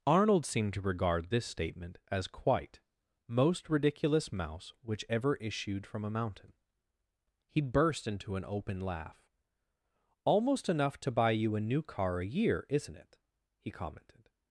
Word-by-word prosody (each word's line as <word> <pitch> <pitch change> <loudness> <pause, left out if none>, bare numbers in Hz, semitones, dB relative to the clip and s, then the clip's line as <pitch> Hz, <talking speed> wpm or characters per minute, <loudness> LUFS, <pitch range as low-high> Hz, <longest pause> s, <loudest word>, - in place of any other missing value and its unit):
Arnold 190 -4 +7
seemed 105 -4 0
to 100 - -4
regard 90 -3 0
this 120 +3 +1
statement 85 +2 -6
as 95 -1 -1
quite - - -1 0.5
most 145 +9 +2
ridiculous 155 +1 +2
mouse 85 -3 -7
which 110 -4 -5
ever 125 +6 +2
issued 100 -2 -5
from 110 -2 -6
a 105 - -4
mountain. 110 -3 -5 0.9
He 155 - +1
burst 140 0 +2
into 100 -2 -5
an 95 -2 -5
open 100 -1 -5
laugh. 90 -4 -8 0.9
"Almost 245 +5 +3
enough 140 -6 +1
to 140 - -2
buy 115 -1 +4
you 110 0 +1
a - - 0
new 120 +8 0
car 95 - -2
a 90 - -3
year, 205 - +1
isn't 145 +2 -1
it?" - - -23 0.4
he - - -9
commented. - - -13
110 Hz, 155 wpm, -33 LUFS, 95-145 Hz, 0.9 s, Arnold